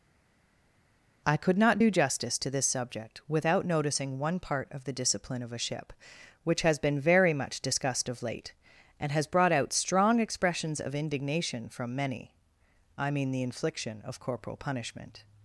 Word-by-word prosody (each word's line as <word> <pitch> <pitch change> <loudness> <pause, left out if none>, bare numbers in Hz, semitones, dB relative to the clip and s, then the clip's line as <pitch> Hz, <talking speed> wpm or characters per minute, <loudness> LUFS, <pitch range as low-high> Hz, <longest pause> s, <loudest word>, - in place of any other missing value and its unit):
I 150 +1 +4
could 185 +5 +1
not 220 0 +6
do 225 0 +6
justice 135 - +2
to - - -2
this 135 -1 +1
subject 120 -4 -2
without 160 +5 +2
noticing 150 -5 0
one 155 +6 -2
part 145 -6 -4
of 135 -2 -12
the 140 - -5
discipline 125 0 0
of 120 0 -12
a 120 - -8
ship, - - -5 0.5
which 165 +1 +1
has 160 -4 +4
been 145 0 0
very 175 +4 +7
much 135 -5 -4
discussed 130 -1 0
of 120 -1 -8
late, 115 -2 -8 0.4
and 150 -1 -4
has 150 -1 0
brought 180 +2 +5
out 140 -5 +2
strong 205 +6 +4
expressions 175 -7 -1
of 140 - -6
indignation 145 -4 -3
from 125 -1 -8
many, 140 -2 -5 0.6
I 140 0 -1
mean 140 -2 -1
the 130 -1 -2
infliction 125 -3 -5
of 130 +2 -11
corporal 120 -4 -7
punishment. 120 -5 -8
140 Hz, 165 wpm, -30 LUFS, 125-160 Hz, 0.6 s, very